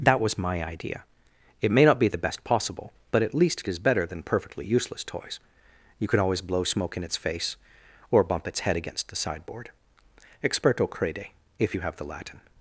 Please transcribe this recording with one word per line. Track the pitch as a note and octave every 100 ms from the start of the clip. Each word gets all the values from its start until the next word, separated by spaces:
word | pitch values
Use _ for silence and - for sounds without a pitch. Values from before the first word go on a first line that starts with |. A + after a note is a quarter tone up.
"That | C3+ C3
was | A2 -
my | F2+ F2
idea. | D#2+ E2 - - - _ _ _ _ _
It | G2+
may | A#2
not | D3+ C3
be | A2
the | E2+
best | - -
possible, | - A2+ - F2+ - _ _
but | A2+
at | A2+
least | C#3+ F3 -
it | G2+
is | F2
better | A#2+ A2+ E2+
than | E2+
perfectly | - G#2 - -
useless | G2 A#2+ - -
toys. | - - - - _ _ _ - _ _
You | G#2
can | G#2+
always | F#2+ F2+
blow | F#2 F2+
smoke | F2+ - F2 -
in |
its | E2+ -
face, | F2 E2+ - - _ - - - -
or | A2+
bump | F2 E2+ -
its | -
head | G#2
against | E2+ D#2+ - -
the |
sideboard. | - - D#2 - A2+ - _ _ _ _ - - -
Experto | C3+ - D3 - F#2+
crede, | - E2+ D#2+ - _ _ -
if | A2
you | F#2
have | E2+ -
the |
Latin." | D2+ D2+ - - - -